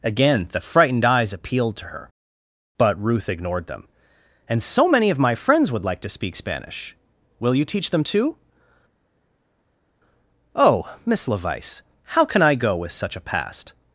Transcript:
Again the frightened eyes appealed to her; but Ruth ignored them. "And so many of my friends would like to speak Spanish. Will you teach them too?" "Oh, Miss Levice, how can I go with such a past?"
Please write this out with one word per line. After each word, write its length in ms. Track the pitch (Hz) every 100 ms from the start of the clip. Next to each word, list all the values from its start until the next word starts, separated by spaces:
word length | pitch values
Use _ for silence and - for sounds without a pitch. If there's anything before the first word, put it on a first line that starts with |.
Again 440 | 117 107 139 127 85
the 100 | -
frightened 440 | - 170 151 123
eyes 280 | 117 127 110
appealed 420 | 95 - 127 117 104
to 80 |
her; 240 | 90 - - _ _ _ _ _ _ -
but 200 | 113 92
Ruth 300 | 107 117 104
ignored 380 | 87 90 90 78
them. 200 | 57 - _ _ _ _ _ -
"And 140 | 117
so 240 | - - 349
many 240 | 262 214
of 80 | 139
my 160 | 127
friends 360 | 113 - 311 226
would 140 | 113
like 140 | 92 90
to 100 | 101
speak 260 | - 95
Spanish. 600 | - - 73 - - - - _ _ _ _
Will 140 | 120
you 120 | 131
teach 260 | 151 202 -
them 120 | 165
too?" 320 | 147 202 277 - _ _ _ _ _ _ _ _ _ _ _ _ _ _ _ _ _ _ _ _ _
"Oh, 400 | - 277 104 - - -
Miss 200 | 226 -
Levice, 580 | 101 85 64 - - _ _ - 320
how 100 | 311
can 160 | 202
I 120 | 156
go 220 | 135 117 87
with 160 | 85
such 240 | - 92 92
a 60 |
past?" 500 | - 87 64 - - _ _